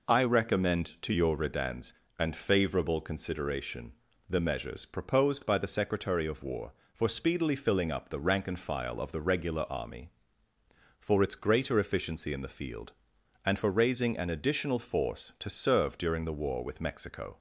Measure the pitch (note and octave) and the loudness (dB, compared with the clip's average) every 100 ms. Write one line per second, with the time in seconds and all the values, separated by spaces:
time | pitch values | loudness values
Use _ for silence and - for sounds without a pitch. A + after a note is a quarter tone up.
0 | - A#2+ B2 A#2 A2+ G2 F#2 F2 E2 - | 4 4 6 4 4 2 4 2 0 -6
1 | - F2 E2 D2+ D2+ C#2+ C2 B1 - - | -2 2 2 2 -2 -2 -4 -6 -8 -10
2 | _ - E2 D#2+ - G2+ F#2+ F#2+ E2 D#2+ | _ -4 -2 -2 2 4 4 2 2 -2
3 | - D2+ - D2+ C#2+ C#2 - A#1+ A#1 - | -2 -6 -4 -4 -2 -2 -6 -10 -12 -18
4 | _ _ - F2 E2+ C#2 C2+ - - - | _ _ -4 0 0 -2 -4 -10 -8 -10
5 | - C3+ C#3+ C#3 - G2 F#2+ - G2+ G#2 | 0 2 2 0 0 0 0 -2 -2 -2
6 | - F2 D#2 D2+ C#2 A#1+ A1 - _ _ | 0 0 0 -4 -6 -6 -8 -14 _ _
7 | A2+ - E3 E3+ D#3+ C3+ - G2 E2 C2+ | 0 2 0 2 0 0 2 2 2 -2
8 | - D2 E2+ G2 F#2+ D#2 - C#2+ A#1+ A#1+ | -6 -2 0 0 0 -8 -4 -4 -4 -4
9 | C#2+ D#2+ D#2 F#2 E2 D#2 - C2 A1+ A#1+ | -4 -2 0 0 0 -4 -4 -6 -8 -12
10 | C#2+ _ _ _ _ _ _ _ _ _ | -16 _ _ _ _ _ _ _ _ _
11 | - G2+ G2 - G2+ A#2 C3+ A2+ G2 F#2+ | 2 4 4 0 2 2 4 2 2 0
12 | - D#2+ D#2 C#2 C2+ - C2+ A1 A1 _ | -2 -4 -4 -4 -6 -8 -8 -8 -12 _
13 | _ _ _ _ F#2+ G2 G#2 F#2+ A#2+ A#2+ | _ _ _ _ -2 2 2 4 2 2
14 | A#2+ - F2 D#2+ A#2+ D3 D3 B2 - E2+ | 0 0 -2 0 0 0 -2 -2 0 0
15 | B1+ G#1+ - _ G2+ - - A#2+ C#2+ - | 0 -4 -10 _ -4 0 4 4 2 0
16 | E2+ D#2+ D#2+ D2+ C#2+ B1 B1 - D#2 - | -2 0 -2 -2 -2 -2 -4 -4 -4 -4
17 | - - G1+ - | -10 -8 -10 -10